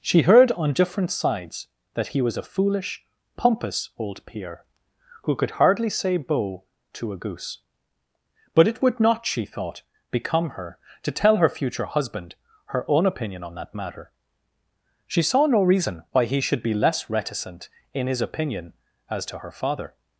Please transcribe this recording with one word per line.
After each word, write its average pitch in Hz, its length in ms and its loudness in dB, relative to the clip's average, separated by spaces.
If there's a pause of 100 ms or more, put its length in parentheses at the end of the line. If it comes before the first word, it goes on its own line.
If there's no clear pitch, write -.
She 165 220 4
heard 233 300 8
on 151 200 -2
different 180 380 0
sides 95 560 -4 (260)
that 117 140 -2
he 139 140 -2
was 120 140 0
a 110 80 -6
foolish, 196 640 -2 (320)
pompous - 640 0
old 101 260 -6
peer, 90 400 -10 (600)
who 143 120 0
could - 160 -2
hardly 196 380 4
say 185 260 -2
bo 110 480 -2 (300)
to 110 180 -6
a 95 60 -8
goose; 92 400 -8 (960)
but - 120 8
it 226 140 -2
would 254 180 2
not, 220 280 2
she - 180 -4
thought, 92 380 -8 (280)
become 160 400 -2
her 87 280 -12 (240)
to 143 100 -4
tell 214 240 4
her 175 140 4
future 123 340 -4
husband 101 500 -4 (320)
her 127 220 -4
own 151 160 4
opinion 104 400 -2
on 85 120 -10
that 82 180 -10
matter. 90 360 -8 (960)
She - 160 0
saw 269 220 4
no 254 180 4
reason 175 500 2
why 127 120 4
he 127 160 0
should 131 220 -2
be 110 120 0
less 127 360 0
reticent 101 580 -6 (240)
in 127 140 -4
his 127 160 -2
opinion 101 500 -4 (380)
as 101 160 -4
to - 140 -12
her 85 100 -12
father. 135 440 -6 (240)